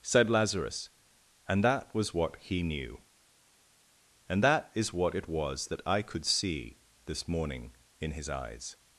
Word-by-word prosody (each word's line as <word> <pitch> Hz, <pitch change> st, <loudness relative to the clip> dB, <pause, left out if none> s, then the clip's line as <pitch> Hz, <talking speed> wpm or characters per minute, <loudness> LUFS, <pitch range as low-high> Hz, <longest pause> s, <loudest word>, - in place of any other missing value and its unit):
Said 120 Hz, -3 st, +6 dB
Lazarus; 110 Hz, -3 st, +1 dB, 0.6 s
"and 100 Hz, +1 st, +3 dB
that 130 Hz, 0 st, +3 dB
was 110 Hz, -2 st, 0 dB
what 85 Hz, -1 st, 0 dB
He 90 Hz, -2 st, -3 dB
knew; 75 Hz, -5 st, -5 dB, 1.3 s
And 95 Hz, +2 st, +2 dB
that 150 Hz, +5 st, +5 dB
is 110 Hz, +1 st, 0 dB
what 90 Hz, 0 st, +1 dB
it 70 Hz, -, -4 dB
was 75 Hz, -5 st, -2 dB
that -, -, -6 dB
I -, -, +3 dB
could -, -, -8 dB
see -, -, +2 dB, 0.3 s
This -, -, -5 dB
morning 65 Hz, -8 st, -4 dB, 0.2 s
in 80 Hz, 0 st, -4 dB
his 75 Hz, -1 st, -7 dB
eyes. 65 Hz, -2 st, -7 dB
85 Hz, 155 wpm, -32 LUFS, 75-110 Hz, 1.3 s, Said